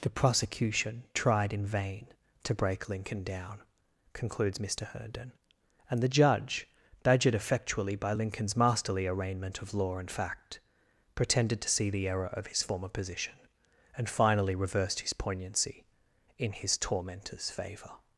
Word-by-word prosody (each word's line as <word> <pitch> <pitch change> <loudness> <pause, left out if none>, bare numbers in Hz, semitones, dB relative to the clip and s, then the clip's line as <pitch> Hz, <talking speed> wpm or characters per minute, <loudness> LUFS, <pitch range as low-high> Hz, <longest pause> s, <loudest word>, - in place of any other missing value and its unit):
"The - - 0
prosecution 115 -3 +2
tried 110 -5 +3
in 100 -1 -2
vain 100 +2 -4 0.4
to - - 0
break 95 +2 -1
Lincoln 100 +1 -6
down," 95 +3 -8 0.5
concludes 100 -4 -2
Mister 105 +1 -3
Herndon, 125 +2 -11 0.6
"and 120 - +1
the 130 - +4
judge, 140 -4 +5 0.4
badgered 125 -1 +6
effectually 105 -2 -1
by 100 +1 -2
Lincoln's 110 -1 -2
masterly 110 -6 +3
arraignment 95 0 -4
of 105 +2 -11
law 95 -2 -1
and 95 -1 -8
fact, - - -6 0.5
pretended 115 -3 +3
to - - -1
see 105 -2 +4
the 100 -1 -1
error 95 -1 -2
of - - -7
his - - +2
former 95 0 -5
position, 95 -4 -5 0.6
and 120 -4 -2
finally 105 -4 +4
reversed 95 0 0
his - - 0
poignancy 95 +1 -2 0.5
in - - -2
his - - +2
tormentor's 90 +2 -4
favor. - - -9
105 Hz, 140 wpm, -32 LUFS, 95-115 Hz, 0.6 s, badgered